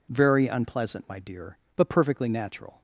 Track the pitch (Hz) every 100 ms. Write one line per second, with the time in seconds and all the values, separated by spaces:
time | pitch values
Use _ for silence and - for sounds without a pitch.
0 | - 127 143 135 131 120 113 127 113 101
1 | - 98 95 90 87 - _ - 175 -
2 | 147 135 120 113 104 - - _